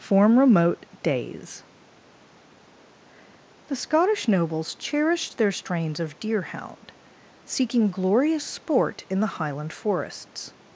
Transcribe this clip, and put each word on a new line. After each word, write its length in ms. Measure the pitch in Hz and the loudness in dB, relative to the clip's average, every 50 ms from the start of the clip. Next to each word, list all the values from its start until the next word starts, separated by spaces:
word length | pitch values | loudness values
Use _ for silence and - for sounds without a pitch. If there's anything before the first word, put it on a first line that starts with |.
Form 380 | - - 202 196 202 214 233 247 | -2 2 4 6 6 6 6 6
remote 480 | 277 269 214 170 170 175 - - - _ - - - | 8 8 6 6 6 4 2 -2 -8 _ -20 -4 -2
days 580 | 175 139 123 120 120 - - - - - - - - - - - - _ - _ - - - - - - - - - - - - - - - - - - - - - - - - - - - - - - - - | -2 0 0 -4 -6 -10 -12 -14 -16 -18 -18 -20 -20 -20 -20 -20 -20 _ -20 _ -20 -20 -20 -20 -20 -20 -20 -20 -20 -20 -20 -20 -20 -20 -20 -20 -20 -20 -20 -20 -20 -20 -20 -20 -20 -20 -20 -20 -20 -20 -20 -10
the 80 | - 294 | -8 -8
Scottish 520 | - - - - 311 349 403 427 - - | -8 -4 0 2 2 4 2 0 0 0
nobles 460 | - 202 180 170 160 160 160 160 - - | 2 2 2 2 0 -2 -4 -6 -6 -10
cherished 640 | - - - - 294 302 320 349 - - - - | -10 -8 -4 0 0 2 2 0 -2 -4 -10 -2
their 140 | - 220 202 | -2 0 0
strains 480 | 190 - - - 180 165 165 156 151 - | 0 -4 -6 -4 -4 -2 -2 -4 -4 -4
of 200 | 165 156 143 - | -6 -6 -8 -10
Deerhound, 720 | - 214 226 202 165 - - - - - - - - - - - - - - - - - - - - | -6 -4 -4 -4 -4 -6 -10 -12 -12 -14 -16 -18 -20 -20 -20 -20 -20 -20 -20 -20 -20 -20 -20 -20 -14
seeking 460 | - - - 262 - - 240 220 202 | -10 -4 -4 -2 0 2 2 2 2
glorious 520 | 170 190 185 185 196 240 285 311 320 302 - | 0 0 0 2 2 4 2 2 0 -2 -4
sport 640 | - - - - - 302 233 165 - - - - - | -8 -14 -14 -4 0 2 2 2 0 -4 -10 -10 -4
in 80 | 190 190 | -2 -2
the 180 | 214 190 - | -2 -2 -2
Highland 340 | - 160 147 139 147 151 160 | -6 -6 -6 -4 -6 -8 -10
forests. 840 | - - - 214 196 160 113 - - - - - - - - - - - - - - | -12 -6 -4 -2 -2 -2 -4 -6 -10 -16 -18 -16 -14 -14 -14 -14 -18 -20 -20 -20 -20